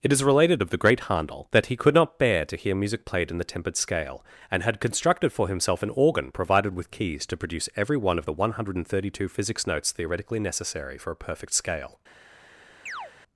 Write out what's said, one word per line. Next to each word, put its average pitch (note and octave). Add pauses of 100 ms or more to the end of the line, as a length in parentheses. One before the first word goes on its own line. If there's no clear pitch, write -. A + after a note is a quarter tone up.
It D3+
is C3+
related C#3+
of E2+
the F2+
great A#2
Handel D#2
that A2+
he B2
could D3
not D#3+
bear G#2
to -
hear -
music G2+
played E2+
in E2+
the F2
tempered -
scale, D2 (240)
and F#2
had G#2+
constructed D#3+
for G2
himself F#2
an G#2
organ C3
provided F#2+
with F2+
keys E2+
to -
produce E2
every C#3
one F#2
of D#2+
the F2+
one G2
hundred F#2+
thirty G2
two F#2+
PHYSICS G#2
notes D#2
theoretically F2
necessary D#2+
for -
a D#2+
perfect -
scale. D2+ (1400)